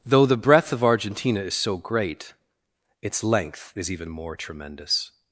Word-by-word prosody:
Though 135 +2 +6
the 130 -1 +2
breadth 150 +6 +5
of 125 -3 -4
Argentina 115 -1 +1
is 90 -2 -6
so 100 -4 -1
great, 100 -2 -5 0.7
its - - -3
length - - -2
is 95 -1 -6
even 85 -3 -8
more 80 0 -11
tremendous. 75 -2 -4
100 Hz, 160 wpm, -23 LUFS, 80-125 Hz, 0.7 s, Though